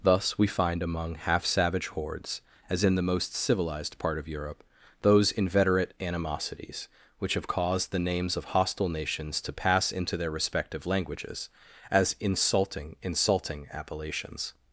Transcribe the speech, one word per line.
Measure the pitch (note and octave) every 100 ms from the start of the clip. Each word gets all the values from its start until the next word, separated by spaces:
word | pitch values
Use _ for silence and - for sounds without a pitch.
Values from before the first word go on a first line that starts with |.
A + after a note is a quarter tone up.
Thus | - F#2+ - -
we | G#2+
find | - F2 E2+
among | E2+ E2 E2
half | E2 - E2+
savage | - - F2 F2+ -
hordes, | - D#2 D#2+ - - _ _ -
as | F#2
in | G2
the | F#2
most | F2+ F#2 -
civilized | - - G#2+ E2+ D2+ D2 -
part | E2 D#2
of | D#2
Europe, | D2+ D2 D2 - _ - _
those | G#2 G#2 G2+
inveterate | - F#2 G2 F#2+ F#2 F2+ -
animosities | F2+ F2 D#2+ D2 - - - - - _ _ _
which | F#2+
have | F2+ -
caused | - F2+ F#2 -
the | F#2
names | F2+ F2+ F2+ -
of |
hostile | - F#2 F#2+ - F#2
nations | D#2+ D#2 - D2+ -
to | -
pass | - F#2 F#2 -
into | F#2 F2
their | E2+ E2
respective | D#2 - E2 - F2 F2
languages | F#2+ D#2 C#2+ - - - _ - - -
as | G2 F#2+ -
insulting | G2+ F#2+ - G2+ G2 - D2+ -
insulting | F#2 E2+ - F#2+ - D2 C#2+
appellations. | D2 - D#2 D#2 - - D2+ - _ _